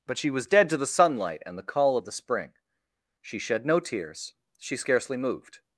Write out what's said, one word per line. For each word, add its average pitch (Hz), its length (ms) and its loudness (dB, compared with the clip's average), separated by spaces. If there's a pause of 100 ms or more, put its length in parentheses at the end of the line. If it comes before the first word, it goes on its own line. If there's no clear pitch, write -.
But 127 100 -4
she 151 120 -2
was 131 180 -2
dead 196 220 6
to 156 80 0
the 135 100 -2
sunlight 110 580 2
and 90 120 -10
the 95 60 -12
call 139 340 2
of 107 100 -2
the 104 80 -14
spring. 98 380 -4 (680)
She - 180 -10
shed 117 280 -2
no 165 140 4
tears. 85 540 -8 (240)
She - 180 -8
scarcely 127 400 0
moved. 123 440 -6 (160)